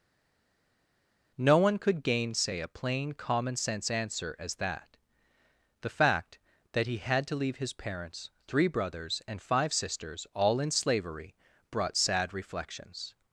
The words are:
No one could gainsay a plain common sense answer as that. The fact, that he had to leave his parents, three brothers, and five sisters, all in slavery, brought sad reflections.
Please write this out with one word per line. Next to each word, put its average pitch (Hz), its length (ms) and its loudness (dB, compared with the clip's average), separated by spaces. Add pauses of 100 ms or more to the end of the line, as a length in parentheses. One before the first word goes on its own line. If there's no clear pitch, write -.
(1400)
No 139 200 8
one 202 220 6
could 170 240 0
gainsay 117 560 0
a 82 80 -6
plain 135 460 -4
common 120 420 -2
sense 107 340 -4
answer 110 480 -4
as 87 180 -8
that. - 420 -6 (840)
The 117 80 -4
fact, 117 480 2 (360)
that 117 140 2
he 120 100 -4
had 131 300 0
to 147 80 -4
leave 135 220 -2
his 123 160 -6
parents, 87 580 -10 (160)
three 151 180 4
brothers, 87 600 -4
and 104 120 -8
five 139 320 0
sisters, - 600 -6
all 104 260 4
in 147 120 0
slavery, 85 640 0 (340)
brought 98 260 0
sad 92 380 0
reflections. - 800 -8 (180)